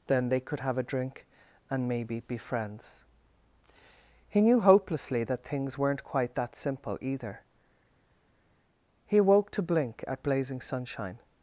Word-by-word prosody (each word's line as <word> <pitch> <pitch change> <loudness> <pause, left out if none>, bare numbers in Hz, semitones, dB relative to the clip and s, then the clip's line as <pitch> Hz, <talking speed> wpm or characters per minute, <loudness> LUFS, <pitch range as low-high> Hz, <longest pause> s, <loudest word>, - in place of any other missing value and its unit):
Then 125 -2 +2
they 130 0 +2
could 130 +3 -7
have 130 -1 -2
a 130 - 0
drink, 130 +1 -6 0.4
and 130 -2 -2
maybe 115 -1 -3
be 120 0 -7
friends. 110 -3 -7 1.2
he 205 - +3
knew 235 +2 +6
hopelessly 185 - +5
that 125 +1 -4
things 135 -1 -4
weren't 140 0 0
quite 125 -3 -2
that 120 - -3
simple, 135 -2 -3
either. 130 -6 -6 1.6
He 210 - +2
awoke 205 0 +6
to 205 - 0
blink 160 -9 -1
at 130 0 -6
blazing 135 -2 -1
sunshine. 125 -7 -4
130 Hz, 140 wpm, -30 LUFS, 125-145 Hz, 1.6 s, knew